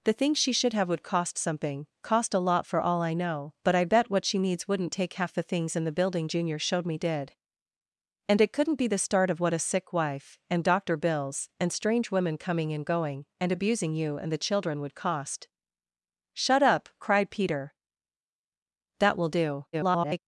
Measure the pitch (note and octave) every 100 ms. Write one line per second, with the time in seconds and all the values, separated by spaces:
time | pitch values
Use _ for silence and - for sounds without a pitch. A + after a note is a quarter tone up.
0 | - A3 C#4 D4+ - A#3 B3 G#3+ F3+ E3
1 | - F3+ F3 - F3 D#3 D3+ C#3 D3+ _
2 | - A3+ A3+ F#3+ F3+ F3 - E3+ - F3
3 | E3 E3 F3 D3+ D3 _ F#3+ F3+ F3 A3
4 | A#3+ G3 - G3 F#3+ F3+ - G3 E3+ -
5 | F3+ - F3 - - F3+ E3 F3 D#3+ D#3
6 | F#3+ F3 D#3 E3+ E3+ D3+ - F3+ E3+ D#3
7 | E3+ D3+ C3+ _ _ _ _ _ _ _
8 | _ _ - G#3 G#3+ - D4+ D4+ A#3+ G3
9 | - F#3+ F#3 E3 F3 E3 - F#3+ - F3
10 | D3+ C#3 - - _ F3 E3+ F#3+ - D#3+
11 | E3+ D#3 C#3 C#3+ - _ F3 - G#3 A#3
12 | A#3 F#3+ F3 D#3 - E3+ D#3 D3+ D3 E3+
13 | D3+ C#3 - _ F3+ F3+ G3+ A#3 D#3+ D#3
14 | D#3 C#3+ D#3+ D#3 - G3+ F3+ D3 C#3+ -
15 | F#3 D#3 C3+ - - _ _ _ _ _
16 | _ _ _ - - C4+ C4+ E3 - _
17 | - G3+ G3+ - F3+ D3 C#3 _ _ _
18 | _ _ _ _ _ _ _ _ _ _
19 | G3+ - E3+ E3+ D#3+ C#3 C#3+ D#3+ F3+ F3+
20 | D#3+ F3